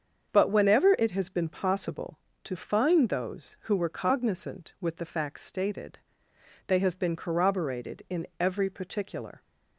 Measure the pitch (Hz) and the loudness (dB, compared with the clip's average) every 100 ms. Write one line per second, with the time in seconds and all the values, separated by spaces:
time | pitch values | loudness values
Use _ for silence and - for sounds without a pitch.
0 | _ _ _ 208 190 208 202 226 370 381 | _ _ _ 4 4 4 4 6 6 4
1 | 226 180 185 175 165 - 185 196 - 143 | 2 0 -2 -2 -4 -2 -2 0 -4 -8
2 | - - _ _ - 180 - 208 285 349 | -10 -12 _ _ -10 -10 -2 0 4 4
3 | 226 131 113 123 - - - 196 170 - | 4 0 -4 -8 -14 -18 -2 0 0 -2
4 | 185 262 233 180 147 - - _ 170 165 | 0 0 0 -2 -6 -10 -16 _ -6 -4
5 | 165 165 147 - - - 196 202 76 - | -6 -4 -6 -8 -10 -4 -4 -4 -12 -16
6 | _ _ _ _ - - - 185 190 180 | _ _ _ _ -20 -20 0 2 2 0
7 | 180 165 - 165 185 190 151 123 - 127 | -2 -2 -2 2 2 2 -2 -4 -6 -12
8 | - 175 - _ 185 185 190 - 185 - | -6 -6 -6 _ -2 0 -4 -4 -6 -6
9 | 196 147 110 - _ _ _ | -6 -8 -10 -14 _ _ _